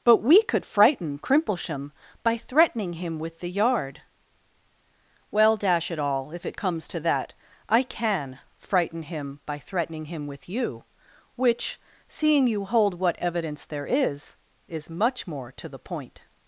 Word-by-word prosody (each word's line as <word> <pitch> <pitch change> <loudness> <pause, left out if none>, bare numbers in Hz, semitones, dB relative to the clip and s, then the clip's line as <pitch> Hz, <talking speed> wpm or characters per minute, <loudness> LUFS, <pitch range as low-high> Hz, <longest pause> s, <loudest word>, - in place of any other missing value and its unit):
"But 235 -2 +8
we 320 - +8
could 450 +1 -1
frighten 205 - +4
Crimplesham 170 - 0 0.3
by 230 0 +3
threatening 235 - +2
him 165 -2 -5
with 165 +1 -7
the 175 0 -5
Yard." 205 - +1 1.3
"Well, 215 +1 +5
dash 175 -4 +1
it 165 - -4
all, 140 -1 -1
if 175 +1 -8
it - - -6
comes 175 -5 -2
to 170 - -3
that, 165 - 0 0.3
I 235 +3 +5
can 200 - -2 0.2
frighten 170 -3 0
him 145 -3 -7
by 150 0 -5
threatening 165 -2 -4
him 155 -1 -6
with 140 +3 -10
you, 235 +6 -3 0.5
which, 245 -2 +1 0.3
seeing 300 -4 +3
you 210 -4 -1
hold 210 -2 +3
what 175 -1 0
evidence 165 -4 -3
there 145 -2 -5
is, 240 - -1 0.3
is 160 -2 -7
much 225 +8 0
more 135 -7 -7
to - - -8
the - - -12
point. - - -9
175 Hz, 155 wpm, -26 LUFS, 155-230 Hz, 1.3 s, But